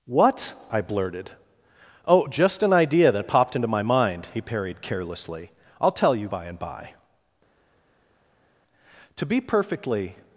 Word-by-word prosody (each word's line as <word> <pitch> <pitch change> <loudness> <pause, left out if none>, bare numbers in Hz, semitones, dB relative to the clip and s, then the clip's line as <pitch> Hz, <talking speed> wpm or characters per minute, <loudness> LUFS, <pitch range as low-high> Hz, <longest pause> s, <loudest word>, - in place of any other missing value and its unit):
"What?" - - +2 0.2
I - - 0
blurted. 95 -3 -6 0.8
"Oh, 180 -1 +6
just 185 +8 +1
an 205 - +3
idea 170 -2 +6
that 100 0 -5
popped 125 0 +3
into 120 - -1
my 105 -2 -1
mind," 115 -8 0
he 115 - -5
parried 100 -5 -7
carelessly. 85 -2 -8 0.3
"I'll - - +4
tell - - +2
you 105 -1 -7
by 95 -4 -8
and 85 0 -13
by." - - -12 2.2
"To - - -5
be 235 +5 +1
perfectly 170 - -3
115 Hz, 140 wpm, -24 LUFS, -, 2.2 s, Oh